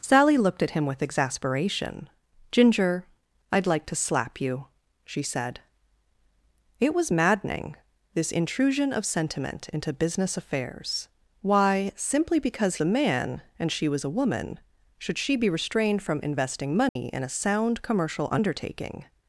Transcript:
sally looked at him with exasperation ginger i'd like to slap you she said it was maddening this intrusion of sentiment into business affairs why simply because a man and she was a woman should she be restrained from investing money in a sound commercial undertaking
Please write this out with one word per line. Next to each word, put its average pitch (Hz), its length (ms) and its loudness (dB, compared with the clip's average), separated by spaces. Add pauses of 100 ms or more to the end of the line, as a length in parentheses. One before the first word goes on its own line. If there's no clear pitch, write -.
sally 285 340 6
looked 190 280 2
at 160 80 0
him 151 160 0
with 135 160 -4
exasperation 139 1040 -2 (420)
ginger 196 540 6 (460)
i'd 190 160 2
like 156 180 0
to - 100 -8
slap 123 460 -2
you 135 240 -4 (400)
she - 160 -6
said 127 380 -6 (1200)
it 294 160 2
was 349 160 0
maddening 170 640 0 (400)
this 160 160 -2
intrusion 269 600 0
of 214 140 -4
sentiment 143 640 -4
into 151 240 -6
business 170 420 0
affairs - 720 -6 (340)
why 196 540 2
simply 320 440 0
because 220 400 0
a 151 60 0
man 147 580 0 (160)
and 160 120 0
she - 180 -2
was 143 160 -2
a 139 40 -2
woman 190 520 -2 (360)
should - 220 -6
she - 160 0
be 233 140 2
restrained 208 520 0
from 151 200 -2
investing 143 560 -2
money 165 360 0
in 131 120 -4
a 131 40 -8
sound 220 540 -2
commercial 160 480 0
undertaking - 760 -4 (240)